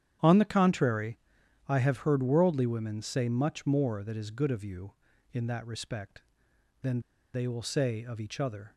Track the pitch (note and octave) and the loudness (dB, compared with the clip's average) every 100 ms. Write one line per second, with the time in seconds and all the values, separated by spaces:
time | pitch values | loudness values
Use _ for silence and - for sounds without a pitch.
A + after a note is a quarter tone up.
0 | _ _ D#3+ G3 G3+ G3+ F#3 F3 C3+ A2 | _ _ 6 8 6 4 4 4 0 0
1 | G#2+ - _ _ _ _ - C#3 C3+ B2+ | -6 -10 _ _ _ _ -2 2 2 0
2 | D#3+ C#3+ B2+ D3+ F3+ C#3+ B2 A#2 A2 G#2+ | 0 0 4 4 4 2 0 -2 -4 -6
3 | G#2+ C3+ A#2+ A#2+ D3+ - - C#3 C3+ G#2 | -4 -2 0 0 0 -2 0 2 2 -2
4 | G2+ A2 G#2+ A2+ D3 A#2 G#2 F2+ G2 _ | -6 -8 -8 -4 -2 -2 -6 -10 -12 _
5 | _ _ _ B2 A#2 A#2+ A#2 A2+ - A2+ | _ _ _ -6 -4 -6 -8 -12 -8 -10
6 | G2 - _ _ _ _ _ _ C3 B2 | -10 -18 _ _ _ _ _ _ -4 -4
7 | - _ _ B2+ B2 A#2 A2 D3+ B2+ A2 | -6 _ _ -6 -4 -6 -4 -2 -2 -4
8 | A#2+ A2+ G#2+ - C3+ G#2 G#2 | -8 -10 -10 -6 -6 -6 -16